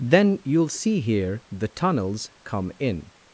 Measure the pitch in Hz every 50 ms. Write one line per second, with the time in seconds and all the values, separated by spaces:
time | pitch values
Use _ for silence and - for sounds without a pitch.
0 | 127 120 147 190 208 202 196 - - 139 143 165 165 151 - - - 220 220 185
1 | 107 110 110 101 92 90 98 117 _ _ 101 95 107 107 _ - 170 185 175 120
2 | 95 95 104 110 - - _ _ _ - - 101 92 92 - - 143 123 95 78
3 | 71 - _ _ _ _